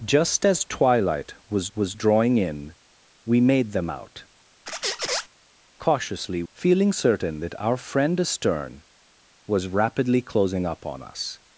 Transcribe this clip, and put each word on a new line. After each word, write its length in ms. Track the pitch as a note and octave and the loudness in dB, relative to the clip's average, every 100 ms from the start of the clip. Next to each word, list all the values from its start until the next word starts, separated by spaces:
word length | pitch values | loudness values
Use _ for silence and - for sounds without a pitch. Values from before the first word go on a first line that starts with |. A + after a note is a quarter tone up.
Just 440 | A2 C#3+ E3 - G3+ | 4 2 2 2 2
as 180 | F#3 | 2
twilight 680 | - - C3 A#2+ F#2 D2+ - - _ | -2 2 4 4 2 -2 -6 -18 _
was 180 | G#2 F2+ G#2+ | -4 -2 -4
was 180 | G2 | -4
drawing 420 | G#2 G#2+ G#2+ A#2 A#2+ | 0 4 4 4 2
in 380 | F2+ D2 D2 - _ _ _ _ A2+ | 0 -4 -12 -18 _ _ _ _ 0
we 140 | A#2+ | 4
made 340 | B2 C3+ A2+ | 4 4 0
them 180 | G2+ E2+ | -2 -4
out; 320 | C#2 G1+ - - _ _ _ - D#5+ G#4 - C5 - - _ _ _ _ _ | -8 -12 -20 -20 _ _ _ -14 -8 -8 -6 -6 -6 -8 _ _ _ _ _
cautiously 640 | - C3+ - F#2+ - F2+ E2+ | 0 0 -2 -10 -6 -6 -6
feeling 400 | - F3+ F3+ G3+ | -2 2 4 2
certain 480 | - B2+ G#2 E2+ D#2 | 2 2 2 -2 -4
that 200 | E2+ - | -8 -4
our 160 | G#2+ | -2
friend 460 | B2 - C3+ D3 F3+ | -2 -2 0 0 0
astern 600 | F3 - A2 D#2+ C2 C2+ _ _ _ _ _ _ - | -2 0 0 0 -4 -14 _ _ _ _ _ _ -2
was 200 | G2+ F#2 | -2 0
rapidly 540 | F#2+ A2 - B2 B2 | 0 0 0 0 0
closing 460 | - A2 G2 F#2 F2 | 0 0 2 0 -4
up 180 | D#2+ | -6
on 160 | D#2+ C2 | -10 -12
us. 380 | B1 - - - _ | -14 -12 -12 -12 _